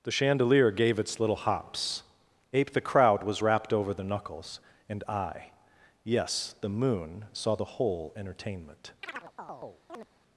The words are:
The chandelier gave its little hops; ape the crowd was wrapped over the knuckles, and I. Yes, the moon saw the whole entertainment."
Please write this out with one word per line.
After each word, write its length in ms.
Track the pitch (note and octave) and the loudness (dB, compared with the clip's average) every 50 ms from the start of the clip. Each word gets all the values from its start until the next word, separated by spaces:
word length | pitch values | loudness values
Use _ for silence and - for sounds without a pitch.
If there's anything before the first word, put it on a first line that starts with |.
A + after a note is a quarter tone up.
| _ | _
The 80 | A#2+ | -4
chandelier 600 | - - C#3 C#3 C#3+ C3+ B2 A#2+ C#3 C#3 C3 A2 | 0 2 2 2 4 4 6 6 6 8 6 6
gave 260 | F#2+ G2 A#2 A#2 A2+ G2+ | 4 4 2 4 4 2
its 200 | G#2 - - - | -2 -4 -2 -2
little 160 | A2+ G#2+ G#2 | 0 0 0
hops; 680 | - - A2 G2 E2 - - - - - - - - - _ _ _ _ _ _ _ _ _ - | 0 0 0 -2 -2 -4 -8 -8 -6 -4 -4 -6 -8 -10 _ _ _ _ _ _ _ _ _ 0
ape 180 | C3+ C#3 - | 0 0 0
the 100 | - C3 | -2 -2
crowd 420 | - - - C#3+ B2+ A2+ G#2 G2 F#2 | -2 4 6 8 8 8 6 4 2
was 200 | G#2 G2+ - | -2 -2 2
wrapped 320 | G#2+ A2 A2 A2 - - A2+ | 2 2 2 2 2 0 0
over 200 | G#2+ G2+ G2 G2 | 0 2 0 -2
the 100 | F#2+ F#2+ | -4 -4
knuckles, 560 | G2 G2+ G2+ - - D#2+ D#2 - - - - _ - _ _ _ | -4 -4 -4 -6 -8 -12 -12 -12 -14 -16 -18 _ -20 _ _ _
and 160 | - G#2 G#2 - | -8 -8 -6 -6
I. 440 | - G#2+ G2+ F#2+ E2 - - - - - _ _ _ _ _ - _ _ _ _ | -4 -4 -4 -4 -4 -8 -12 -14 -18 -20 _ _ _ _ _ -20 _ _ _ _
Yes, 520 | G#2+ A#2 A2+ F2 - - - - - - _ | 0 0 0 0 0 -4 -6 -6 -8 -10 _
the 80 | - G#2 | -6 -4
moon 560 | G2+ A2 B2+ C3+ A#2 F#2 E2 D#2 E2+ G#2 G#2+ - | -2 0 0 0 0 -2 -4 -8 -12 -14 -14 -14
saw 240 | - - - A2+ G#2+ | -12 -4 -2 -2 0
the 80 | G2+ G#2 | 0 -2
whole 480 | - - - C3 G#2+ F2+ E2+ D#2+ D#2 - | -8 -2 -2 0 0 0 -2 -6 -10 -10
entertainment." 760 | G#2+ G2 F#2+ F2+ - - A2 G2 F2+ E2 D2 C#2+ _ - - - _ - - D4+ B3 F3+ E3+ _ - F#3 - E3+ B2+ A2+ A2+ F2+ _ _ _ A3+ A#3+ A3 _ _ _ _ _ _ | -10 -12 -10 -12 -10 -8 -8 -8 -8 -12 -16 -18 _ -20 -20 -20 _ -16 -14 -14 -14 -16 -16 _ -16 -14 -14 -14 -14 -14 -16 -18 _ _ _ -18 -18 -18 _ _ _ _ _ _